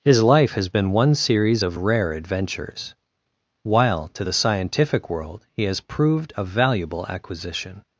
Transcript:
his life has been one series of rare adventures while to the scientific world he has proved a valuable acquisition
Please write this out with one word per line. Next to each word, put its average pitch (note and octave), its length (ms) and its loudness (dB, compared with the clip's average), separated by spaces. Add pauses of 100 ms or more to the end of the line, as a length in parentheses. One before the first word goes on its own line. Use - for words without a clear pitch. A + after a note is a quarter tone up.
his B2 200 6
life C3+ 300 4
has F#2+ 140 -2
been G2 220 0
one A#2 240 4
series A2 500 2
of F2 180 -2
rare G2 340 0
adventures F#2 800 -8 (680)
while G#2+ 460 2
to - 140 -10
the F#2 120 -4
scientific G#2+ 760 -2
world E2 440 -8
he A2 100 -4
has F#2+ 160 -2
proved D#3 560 -2
a G2+ 80 -4
valuable F#2 640 -2
acquisition F#2 760 -10 (140)